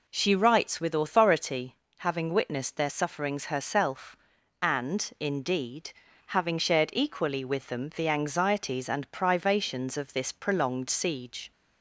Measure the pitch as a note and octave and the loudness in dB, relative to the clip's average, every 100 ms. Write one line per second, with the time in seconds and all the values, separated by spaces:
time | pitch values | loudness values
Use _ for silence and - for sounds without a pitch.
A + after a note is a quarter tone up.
0 | _ - G3+ G3 A3+ A3 - - E3 D#3 | _ -2 2 4 6 4 2 -2 0 0
1 | D3+ - G#3+ D#3+ - C3 B2+ _ _ _ | 4 6 6 4 0 -6 -6 _ _ _
2 | F3 E3+ E3 F3 - C#3 C3 - D3 - | -4 -2 0 0 0 -4 -4 -2 -2 0
3 | F3 - C#3+ C#3+ - C#3+ - G#3 D#3+ C3 | -4 -2 -4 -4 -4 -4 0 2 2 -2
4 | - - _ _ _ _ F3 C#3 B2 G3+ | -14 -20 _ _ _ _ 0 0 0 -4
5 | - - D3+ C#3+ C3+ F3+ A#2+ C#3 - - | -4 -6 -4 -4 -2 -2 -2 -10 -16 -18
6 | _ _ - F#3+ E3+ E3 - E3 D#3 - | _ _ -2 0 0 -2 4 4 4 0
7 | D4 - D#3 C3+ C3 C#3 - B2 C#3+ D#3+ | -2 0 -2 -2 -2 -4 -4 -6 -4 -2
8 | D#3+ D3+ D3 E3+ F#3+ G#3 - B2+ B2+ C3+ | 0 0 0 0 2 0 -2 -4 -2 -4
9 | C3+ - F#3 F3+ G3 G3+ - B2+ C3 D3 | -4 -2 2 2 2 0 0 -4 -4 -4
10 | C#3 C3 B2+ - - F#3+ C3 B2+ C3 - | -4 -4 -4 -4 -2 2 2 0 -2 -2
11 | F#3 C#3+ B2 - - _ _ _ | -2 -4 -8 -14 -14 _ _ _